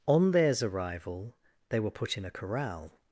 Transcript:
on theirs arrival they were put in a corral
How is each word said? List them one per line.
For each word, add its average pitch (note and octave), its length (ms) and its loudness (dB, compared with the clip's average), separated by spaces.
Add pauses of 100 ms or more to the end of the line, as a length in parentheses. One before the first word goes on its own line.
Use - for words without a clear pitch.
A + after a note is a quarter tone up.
on F3 240 6
theirs D#3 320 4
arrival F#2 720 -6 (340)
they A#2 100 0
were G#2+ 120 -2
put - 280 -6
in G2 80 -8
a F2+ 60 -10
corral F#2+ 720 -8 (120)